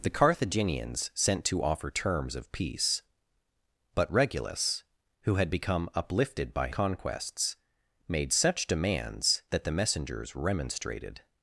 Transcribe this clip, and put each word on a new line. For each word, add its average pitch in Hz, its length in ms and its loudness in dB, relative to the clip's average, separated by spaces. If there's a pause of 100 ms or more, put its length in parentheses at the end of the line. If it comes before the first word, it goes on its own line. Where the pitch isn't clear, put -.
The - 80 0
Carthaginians 95 1040 2
sent - 320 0
to 87 160 0
offer 76 300 0
terms 78 440 0
of 60 160 -8
peace; - 520 -2 (920)
but 87 180 2
Regulus, - 720 0 (420)
who 104 100 4
had 92 160 2
become 87 420 0
uplifted 85 640 -2
by 65 140 0
conquests, - 880 -4 (520)
made 73 240 0
such - 340 2
demands 95 840 0
that 87 140 0
the - 80 -2
messengers 67 640 -2
remonstrated. 76 880 -4 (180)